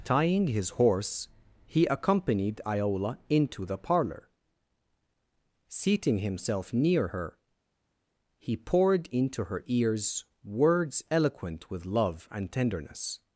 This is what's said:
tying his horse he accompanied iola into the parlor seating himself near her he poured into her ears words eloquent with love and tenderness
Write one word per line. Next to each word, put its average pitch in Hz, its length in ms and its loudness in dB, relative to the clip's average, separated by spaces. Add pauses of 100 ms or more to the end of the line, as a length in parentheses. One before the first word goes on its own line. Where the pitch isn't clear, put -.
tying 170 440 2
his 107 220 0
horse 104 580 2 (400)
he 160 180 4
accompanied 123 800 0
iola 104 540 0 (100)
into 147 360 2
the 95 120 -4
parlor 139 520 -2 (1400)
seating 185 520 0
himself 98 540 -4
near 135 360 2
her 90 300 -8 (1000)
he 113 180 -4
poured 185 520 2
into 127 360 -2
her - 220 -6
ears 113 580 0 (180)
words 151 680 0
eloquent 135 580 -2
with 90 160 -8
love 95 460 0
and 101 200 -6
tenderness 95 680 -4 (160)